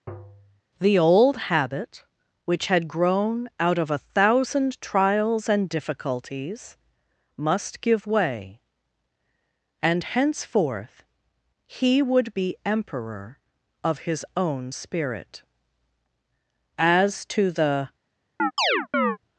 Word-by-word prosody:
The 195 +1 +5
old 195 +12 +6
habit - - -2 0.4
which 175 0 -1
had 175 -4 +2
grown 200 +9 0
out 175 +1 +2
of 160 -3 -1
a 145 - 0
thousand 255 - +2
trials 210 +3 +1
and 205 -3 +2
difficulties 140 - -6 0.6
must 155 +7 -2
give 225 -3 +1
way, 125 - -2 1.2
and 170 +2 +2
henceforth 280 - -2 0.6
he 255 +2 +2
would 255 -3 +1
be 185 -1 -3
emperor 130 - -5 0.5
of 160 -3 -1
his 160 -4 -4
own 140 -8 -2
spirit. 130 - -7 1.3
As 180 +5 +3
to 200 -4 +1
the 145 -5 0
180 Hz, 90 wpm, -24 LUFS, 150-215 Hz, 1.3 s, old